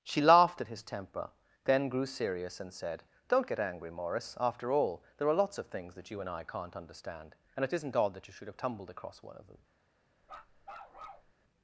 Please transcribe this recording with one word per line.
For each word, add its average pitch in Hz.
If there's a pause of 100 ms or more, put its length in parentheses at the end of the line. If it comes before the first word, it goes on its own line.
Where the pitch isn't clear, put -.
She -
laughed 165
at 117
his 110
temper; - (360)
then 135
grew 127
serious, 92
and 92
said: 82 (240)
"Don't 254
get 110
angry, 87
Morris. 87
After 120
all, 120 (140)
there 147
are 156
lots 196
of -
things 90
that 90
you 101
and 92
I 82
can't 87
understand, 82 (220)
and 135
it 135
isn't 147
odd 104
that 92
you 101
should -
have 101
tumbled 110
across -
one -
of -
them. - (2000)